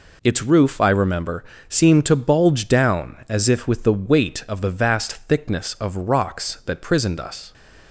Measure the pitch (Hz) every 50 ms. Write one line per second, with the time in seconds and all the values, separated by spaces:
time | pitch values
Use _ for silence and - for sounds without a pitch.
0 | _ - - - _ 123 120 - 110 123 165 165 143 131 - - 107 101 98 101
1 | 98 95 90 85 85 87 85 85 - - - - - - - - 165 165 160 151
2 | 147 - 160 139 123 - 147 156 175 175 151 123 104 - 127 127 135 123 98 87
3 | 69 62 - - - - 110 104 104 120 123 117 - - 113 - - 117 107 98
4 | 95 107 147 156 113 85 - - - - 107 92 101 95 90 92 117 117 113 110
5 | - - - - - - 151 147 - - 104 85 - - - - 113 98 90 95
6 | 90 104 135 135 104 87 - - - - - - _ - 90 - - - 175 156
7 | 117 101 85 78 60 - - - - - _ - - - - - - -